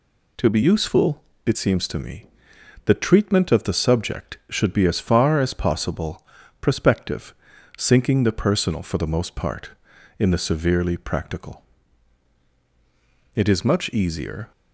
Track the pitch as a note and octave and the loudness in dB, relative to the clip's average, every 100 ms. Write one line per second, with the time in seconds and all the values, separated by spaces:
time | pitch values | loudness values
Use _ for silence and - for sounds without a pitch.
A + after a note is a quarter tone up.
0 | _ _ _ - A2+ A2 C#3 G#3+ - B2 | _ _ _ 0 2 4 2 2 2 2
1 | - C#3+ _ _ - A2+ G2+ F#2 - D#2 | 2 -2 _ _ -4 -2 0 0 -2 -8
2 | C2 - - _ _ - - - - G#2 | -8 -14 -18 _ _ -20 -20 -8 0 0
3 | - G3 G#3 F#3 F3+ A2 - - - B2 | 4 2 4 0 2 0 0 -2 2 0
4 | - - _ - _ - G#2 G#2 F2+ - | 0 -10 _ -20 _ -2 0 2 2 0
5 | - A#2 C#3 D#3 C3 - E2 D2+ - E2 | 2 2 4 0 -2 -2 -2 -2 -6 -6
6 | D#2+ - _ - - _ - C3 D3 A#2+ | -8 -8 _ -20 -20 _ -4 2 0 0
7 | - B1 - _ _ - _ - - B2 | -4 -10 -10 _ _ -20 _ -10 4 4
8 | B2 C3+ A#2 - G2+ G#2 - D#2 - F2 | 4 2 0 0 0 0 -2 -4 -6 -4
9 | D#2 E2 F2 - D2 G#1+ - - _ - | -2 -2 -4 -6 -6 -6 -12 -20 _ -20
10 | - _ G2 F2 - D#2+ E2+ F2 F2 F2 | -20 _ 0 0 0 0 2 2 0 -4
11 | - D2 - F2 - - _ _ _ _ | -4 -6 -6 -12 -12 -18 _ _ _ _
12 | _ _ _ _ _ _ _ _ _ _ | _ _ _ _ _ _ _ _ _ _
13 | _ _ _ - G2+ F#2 A2+ F3 - A2+ | _ _ _ -2 2 2 2 -2 -2 -2
14 | F2+ D#2+ A1 G2+ A#2 _ _ | -2 -4 -10 -12 -14 _ _